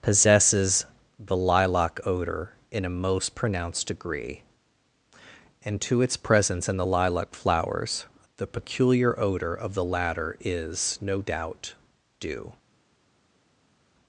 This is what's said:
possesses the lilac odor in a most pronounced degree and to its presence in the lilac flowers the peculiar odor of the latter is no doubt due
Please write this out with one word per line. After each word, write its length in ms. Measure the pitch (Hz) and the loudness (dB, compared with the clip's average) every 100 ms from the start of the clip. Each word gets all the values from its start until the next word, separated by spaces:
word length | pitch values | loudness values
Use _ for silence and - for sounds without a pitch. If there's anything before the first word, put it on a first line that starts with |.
possesses 840 | - 98 107 104 - 104 95 95 - _ _ - | 4 4 8 8 6 2 2 0 -4 _ _ -20
the 180 | 101 95 | -4 0
lilac 600 | 92 90 95 90 85 - 104 | 4 4 4 2 0 -2 -4
odor 460 | 90 85 85 85 _ _ | -2 -4 -6 -8 _ _
in 140 | 110 92 | -6 -4
a 40 | |
most 460 | 90 95 95 - - | -2 0 0 -2 -4
pronounced 520 | 117 92 85 - - | -2 -2 -4 -6 -6
degree 560 | 107 85 73 58 64 _ _ _ _ _ _ _ - - - _ _ 107 | -8 -6 -6 -8 -12 _ _ _ _ _ _ _ -20 -20 -20 _ _ -6
and 160 | 104 | -6
to 200 | - 123 | 0 2
its 140 | 127 - | 2 -2
presence 540 | - 107 101 90 98 | 4 4 4 -2 -2
in 80 | 95 | -2
the 80 | |
lilac 500 | 92 90 92 87 90 | 0 2 2 0 -4
flowers 720 | - 95 82 - - - - - _ _ - | -2 2 2 0 -4 -6 -8 -10 _ _ -12
the 100 | 98 | -8
peculiar 720 | - - - 127 127 123 - | -8 -10 2 4 4 2 2
odor 340 | 101 92 85 | 0 0 -4
of 220 | 90 104 | -4 -4
the 100 | 98 | -4
latter 520 | 90 90 85 85 80 - | -2 0 -2 -2 -6 -6
is 560 | - 87 80 90 - - | -4 -4 -4 -4 -6 -4
no 180 | 101 98 | -4 -4
doubt 540 | 98 82 82 - - - _ _ _ _ | -4 -4 -6 -10 -16 -18 _ _ _ _
due 320 | 85 64 - - _ _ _ _ _ _ _ _ _ _ _ _ _ _ | -8 -8 -10 -18 _ _ _ _ _ _ _ _ _ _ _ _ _ _